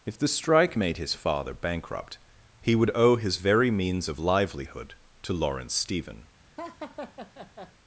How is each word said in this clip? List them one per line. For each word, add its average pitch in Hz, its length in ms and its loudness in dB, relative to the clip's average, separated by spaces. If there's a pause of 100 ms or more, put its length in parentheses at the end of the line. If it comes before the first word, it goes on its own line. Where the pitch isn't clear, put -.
If 110 140 -8
the 147 100 0
strike 160 520 2
made 90 180 0
his 78 180 -6
father 71 400 -2
bankrupt - 680 -6 (420)
he 117 120 2
would 110 220 4
owe 120 220 6
his 104 180 -2
very 107 360 4
means 92 360 0
of 76 140 -6
livelihood 82 760 -2 (300)
to 98 100 -6
Lawrence 69 400 -4
Stephen. 64 540 -6 (1600)